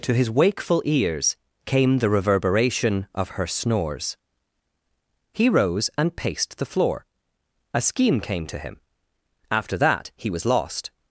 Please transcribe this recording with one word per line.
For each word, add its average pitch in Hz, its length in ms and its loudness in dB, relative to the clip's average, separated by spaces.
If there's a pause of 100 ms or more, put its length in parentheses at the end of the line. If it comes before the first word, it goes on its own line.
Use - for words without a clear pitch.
To 123 120 0
his 117 160 2
wakeful 165 520 2
ears 92 520 0 (320)
came 131 320 2
the 113 100 2
reverberation 101 1040 2
of - 240 -4
her 95 80 -2
snores. 85 720 -4 (1120)
He 233 160 2
rose 110 480 2
and 160 200 -2
paced - 420 -6
the 135 80 -4
floor. 139 400 -2 (680)
A 123 80 0
scheme 214 380 2
came 87 280 -4
to 76 100 -10
him. 69 220 -10 (720)
After 107 260 -2
that 131 380 0
he - 160 -6
was 85 140 -4
lost. 113 460 -2 (180)